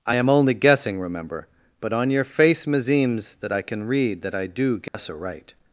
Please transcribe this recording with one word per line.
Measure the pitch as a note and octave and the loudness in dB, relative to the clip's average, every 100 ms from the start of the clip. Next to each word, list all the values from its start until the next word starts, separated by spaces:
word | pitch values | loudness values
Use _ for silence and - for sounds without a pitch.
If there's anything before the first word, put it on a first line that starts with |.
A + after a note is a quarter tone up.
I | - | 0
am | B2 B2+ | 2 4
only | C#3+ C3+ | 6 4
guessing, | A#2+ C#3 C#3 A2+ G2 | 4 4 4 2 -6
remember, | F2+ F2 D#2+ D#2+ - _ _ _ | -6 -8 -8 -12 -12 _ _ _
but | A2+ | -4
on | A2+ B2+ | -2 0
your | C3+ | 0
face, | C3 - D#3+ D#3+ | -2 4 4 4
meseems | D3 C#3+ A#2+ C#3+ C3 A2+ G#2+ - | 0 -2 2 2 2 -2 -6 -12
that | G2+ | -4
I | G2+ | -4
can | - G#2+ | -4 -8
read | G#2+ C#3 B2 F#2 | -2 0 0 -2
that | F#2+ | -6
I | F#2+ F#2+ | -6 -6
do | F#2+ C3 G#2+ | -2 -2 -2
guess | - G#2 - | -6 -10 -10
aright." | D2+ F#2 D#2 - _ _ | -8 -10 -12 -18 _ _